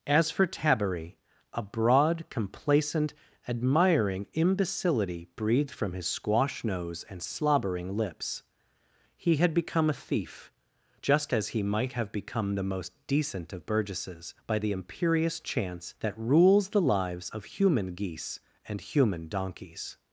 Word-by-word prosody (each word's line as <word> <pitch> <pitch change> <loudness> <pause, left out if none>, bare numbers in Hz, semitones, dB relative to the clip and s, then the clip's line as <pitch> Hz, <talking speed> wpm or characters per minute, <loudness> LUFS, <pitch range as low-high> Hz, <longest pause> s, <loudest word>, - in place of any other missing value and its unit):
As 155 +3 +5
for 190 +2 +3
Tabary, 95 - 0 0.4
a 120 - -2
broad, 130 +10 +3
complacent, 145 - +1 0.3
admiring 125 - +3
imbecility 160 - +1
breathed 120 +6 +2
from 105 -8 -4
his 90 -2 -4
squash 110 +8 0
nose 90 -6 -4
and 90 -3 -11
slobbering 95 - 0
lips: 105 -6 -3 0.7
he 170 -1 +2
had 165 +2 +3
become 160 -2 +2
a - - -7
thief, - - -5 0.5
just 145 +1 +3
as 110 -4 +1
he 110 - -1
might 105 +6 0
have 115 -5 -3
become 105 -1 -3
the 95 - -2
most 95 -2 -4
decent 140 - -1
of 90 - -10
burgesses, 95 -6 -3
by 110 - +1
the 105 0 -1
imperious 165 - 0
chance 90 - -4
that 105 -1 -3
rules 180 - +6
the 205 -1 +3
lives 95 - 0
of 110 -1 -10
human 130 - +3
geese 90 -4 -5 0.3
and 105 -1 -5
human 95 - +1
donkeys. 95 -2 -6
110 Hz, 135 wpm, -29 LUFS, 95-150 Hz, 0.7 s, rules